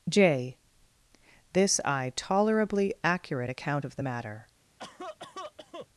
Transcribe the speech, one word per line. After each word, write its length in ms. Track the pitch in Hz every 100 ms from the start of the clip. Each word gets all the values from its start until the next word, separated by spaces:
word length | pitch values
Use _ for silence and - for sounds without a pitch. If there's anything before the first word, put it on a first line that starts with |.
| -
J 480 | 202 185 135 127 - _ _ _ _ _ _ _ - _
This 260 | 180 190 -
i 260 | - 139 127
tolerably 800 | - - 196 214 220 208 202 196 -
accurate 480 | 165 180 - 139 123
account 360 | 131 151 143
of 120 | 135 -
the 80 |
matter. 480 | 135 120 113 107 - _ _ _ - - 359 - - 381 359 - - 330 -